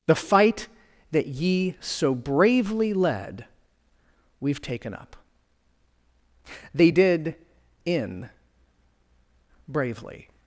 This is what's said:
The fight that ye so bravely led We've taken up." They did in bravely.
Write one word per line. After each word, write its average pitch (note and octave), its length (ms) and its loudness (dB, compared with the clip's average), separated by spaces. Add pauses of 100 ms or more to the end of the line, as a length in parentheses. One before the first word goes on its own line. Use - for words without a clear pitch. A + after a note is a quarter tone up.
The D#3 80 6
fight G#3 520 2 (440)
that D3+ 160 0
ye F3+ 520 -2
so - 360 -2
bravely G#3 800 0
led A#2+ 520 -2 (920)
We've C#3 220 -4
taken A#2 320 -8
up." - 220 -18 (1600)
They E3 160 6
did E3 480 4 (500)
in A#2 440 -4 (1400)
bravely. B2+ 600 -8 (180)